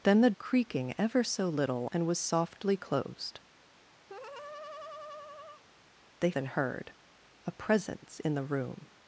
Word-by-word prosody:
Then 200 +2 +8
the 250 - +8
creaking 150 - 0
ever 225 +6 +3
so 200 -5 0
little 130 -6 0
and 170 -1 +1
was 170 +1 +1
softly 170 +4 +1
closed. - - -4 2.8
They 175 0 +4
than 140 -6 -2
heard, 130 - -3 0.5
a 175 - -4
presence 215 +2 -1
in 155 -1 0
the 140 -1 -2
room. 135 -2 -5
175 Hz, 120 wpm, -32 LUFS, 140-200 Hz, 2.8 s, Then